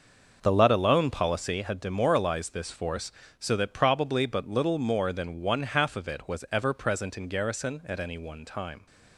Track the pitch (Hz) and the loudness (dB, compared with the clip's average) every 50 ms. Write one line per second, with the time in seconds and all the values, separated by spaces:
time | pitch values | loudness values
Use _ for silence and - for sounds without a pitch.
0 | _ - - - - - - - - 101 98 101 110 120 117 95 92 101 135 170 | _ -20 -20 -20 -20 -20 -20 0 2 4 8 8 8 8 8 6 6 6 6 6
1 | 160 135 - - 87 85 85 - - - 87 95 101 - 104 92 - 95 92 101 | 4 0 0 0 0 0 0 -2 -2 -4 -4 -4 -4 -4 -6 -6 -4 -4 -2 0
2 | 113 151 170 127 95 87 82 82 82 - - 87 82 - - - 87 82 80 101 | 2 4 4 2 2 0 -2 -2 -6 -6 -8 -8 -8 -8 -8 -6 -4 -4 -4 -4
3 | - - - - - - - _ - - 117 101 101 101 _ - 147 131 135 151 | -6 -10 -14 -18 -20 -20 -18 _ -2 -2 0 0 0 -2 _ 2 4 4 4 2
4 | 151 135 135 127 135 123 113 98 85 - 104 123 147 165 165 156 127 113 117 104 | 0 0 0 0 0 0 -2 -4 -4 0 -2 0 0 2 0 0 0 0 2 2
5 | 95 92 90 92 87 87 85 85 87 95 113 139 143 113 - 147 151 147 - 104 | 0 0 -2 -2 -4 -6 -6 -4 -2 0 0 0 -2 0 0 0 0 0 -2 -8
6 | 87 - 73 - - - 87 82 - - 107 107 113 135 135 - - 120 101 - | -6 -6 -8 -8 -6 -6 -6 -6 -4 -2 -2 0 0 0 -2 0 -2 -2 -2 0
7 | 101 95 - - 92 90 95 95 101 113 110 - - 127 143 156 170 90 92 90 | -4 -6 -6 -8 -8 -4 -2 -2 -2 -2 -4 -4 -6 -6 -6 -8 -8 -8 -6 -6
8 | 87 85 85 82 82 80 78 78 78 - - 104 95 85 73 69 - _ _ - | -6 -6 -6 -8 -8 -10 -10 -12 -14 -10 -8 -8 -8 -8 -10 -14 -18 _ _ -20
9 | - - - | -20 -20 -20